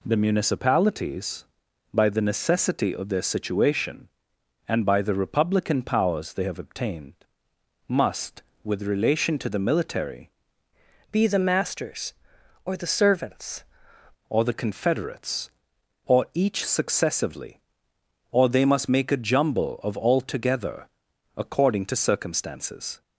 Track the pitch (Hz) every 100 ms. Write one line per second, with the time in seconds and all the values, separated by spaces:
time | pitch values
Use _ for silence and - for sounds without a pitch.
0 | - 110 107 107 101 95 131 143 208 -
1 | 80 78 - - _ _ _ _ _ 110
2 | 107 104 104 - - 180 - - 101 -
3 | 101 95 - 101 - 90 131 147 - 60
4 | - _ _ _ _ _ - 113 101 101
5 | 101 98 95 - 170 190 - 139 127 117
6 | 92 78 80 - 95 85 80 - 120 82
7 | 69 - _ _ _ _ _ _ - 131
8 | 117 - - - _ _ 104 101 101 98
9 | 113 151 - 151 120 101 98 165 165 -
10 | 73 62 - _ _ _ _ _ _ _
11 | _ 214 226 190 185 185 160 - 120 -
12 | - _ _ _ _ _ - 185 165 -
13 | 202 190 117 - - - - _ - -
14 | - _ _ 110 117 113 113 - 175 143
15 | 73 - - - - _ _ _ _ _
16 | - 127 - 170 196 - - - - -
17 | 160 - 98 76 60 - _ _ _ _
18 | _ _ _ 123 127 127 135 139 - 131
19 | 131 135 107 127 156 101 76 60 104 98
20 | 113 131 - 131 123 131 95 - - _
21 | _ _ _ - - - 135 107 95 -
22 | - 101 - 85 - 65 - - - -
23 | _